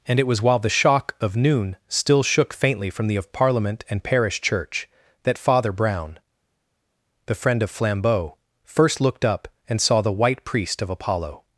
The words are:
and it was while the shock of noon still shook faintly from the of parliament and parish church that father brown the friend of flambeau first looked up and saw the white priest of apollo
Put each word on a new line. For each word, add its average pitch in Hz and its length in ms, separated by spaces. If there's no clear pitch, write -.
and 123 120
it 135 80
was 117 140
while 123 180
the 110 100
shock - 520
of 101 140
noon 120 400
still - 360
shook - 300
faintly 104 360
from 110 180
the 107 80
of 98 160
parliament 113 580
and 104 140
parish 117 380
church - 480
that 123 140
father 127 340
brown 92 480
the 113 100
friend 120 260
of 101 80
flambeau 101 680
first - 360
looked 131 240
up 107 240
and 110 120
saw 110 220
the 104 100
white 120 320
priest - 380
of 92 80
apollo 87 540